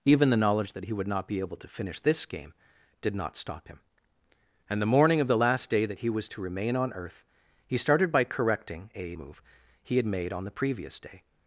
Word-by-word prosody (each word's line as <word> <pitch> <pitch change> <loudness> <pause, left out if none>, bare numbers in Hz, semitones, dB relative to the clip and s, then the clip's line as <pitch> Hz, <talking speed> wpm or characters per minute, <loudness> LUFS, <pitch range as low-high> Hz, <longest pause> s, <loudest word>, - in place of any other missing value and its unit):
Even 145 -1 +7
the 120 - +5
knowledge 105 -2 +2
that 95 - -9
he 110 - -5
would 100 -2 -4
not 95 -1 -3
be 100 -2 -3
able 95 -1 -6
to - - -17
finish - - -7
this - - +3
game, - - -11 0.5
did - - -2
not - - -5
stop - - -7
him; - - -19 0.9
and 105 +1 -2
the 110 +3 +2
morning 155 +3 +7
of 140 - 0
the 125 - +4
last 120 +3 +3
day 105 - +3
that 105 -2 -8
he 115 - -1
was 110 -2 -2
to 105 - -11
remain 95 +6 -3
on 130 0 -1
earth 90 -2 -12 0.4
he 125 - -1
started 155 +7 +4
by 130 - +6
correcting 110 -7 -2
a 90 -1 -8
move 85 -2 -14 0.4
he 125 - 0
had 125 - +2
made 90 -4 -3
on 90 +2 -6
the - - -7
previous 135 +4 -3
day. - - -18
110 Hz, 230 wpm, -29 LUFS, 95-130 Hz, 0.9 s, Even